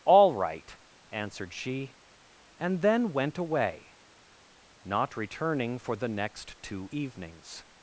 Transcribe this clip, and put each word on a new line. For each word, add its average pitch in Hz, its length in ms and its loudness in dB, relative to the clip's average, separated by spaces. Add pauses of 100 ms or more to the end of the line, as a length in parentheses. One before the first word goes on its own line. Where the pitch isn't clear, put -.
"All 185 300 10
right," 82 440 -4 (340)
answered 101 420 -6
she, 131 440 -8 (600)
and 180 220 -2
then 220 320 2
went 139 240 0
away, 147 580 -2 (880)
not 107 340 -2
returning 123 600 -2
for 120 180 -4
the 117 140 -4
next - 520 -6
two 98 300 -10
evenings. 92 720 -10 (180)